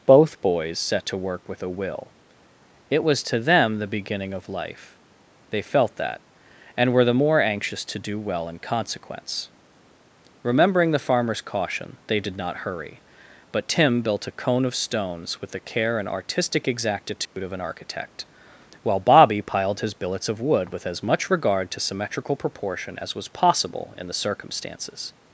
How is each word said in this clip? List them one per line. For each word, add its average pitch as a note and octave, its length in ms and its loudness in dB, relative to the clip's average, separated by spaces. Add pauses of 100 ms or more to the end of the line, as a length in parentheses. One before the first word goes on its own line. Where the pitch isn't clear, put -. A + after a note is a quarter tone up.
Both D3 340 8
boys E2+ 380 0
set - 280 -2
to G2+ 100 -4
work F#2 300 -6
with F#2+ 140 -10
a F#2 80 -6
will. F#2 420 -8 (800)
It D3 140 2
was D3 220 2
to A#2 160 -2
them A#2 400 4
the G#2 80 -4
beginning G2 460 -4
of F#2 140 -10
life; E2+ 460 -10 (580)
they G#2 100 -2
felt B2 360 0
that, A#1+ 240 -6 (560)
and B2 160 2
were B2 100 6
the A#2+ 100 4
more D3 280 4
anxious G#2 420 -2
to - 160 -8
do G#2 180 -6
well F2+ 300 -4
in E2+ 120 -12
consequence. - 920 -8 (920)
Remembering E3 500 4
the C#3+ 120 0
farmer's A#2+ 380 0
caution, - 560 -6 (100)
they G#2+ 140 0
did F#2+ 160 -6
not F2 260 -6
hurry, F2 380 -8 (500)
but A2 160 -2
Tim B2 340 4
built G#2+ 240 -2
a - 60 -8
cone B2+ 320 0
of B2 100 -2
stones F2+ 680 -6
with G2 100 -10
the F#2 80 -8
care A2+ 400 -2
and G2 80 -6
artistic G2+ 580 -4
exactitude A2 800 -4
of F2+ 80 -8
an F#2 80 -6
architect, - 680 -10 (580)
while G2 180 2
Bobby B2+ 400 8
piled G2+ 400 -2
his A2 120 -2
billets F#2+ 360 -4
of G#2+ 100 -4
wood A2 320 0
with F#2+ 160 -8
as F2 160 -6
much - 260 0
regard G#2 420 0
to - 100 -8
symmetrical - 560 -4
proportion - 640 -6
as F#2+ 140 -8
was G#2 120 -8
possible - 680 0
in F2+ 100 -10
the F2 60 -8
circumstances. - 1000 -8 (220)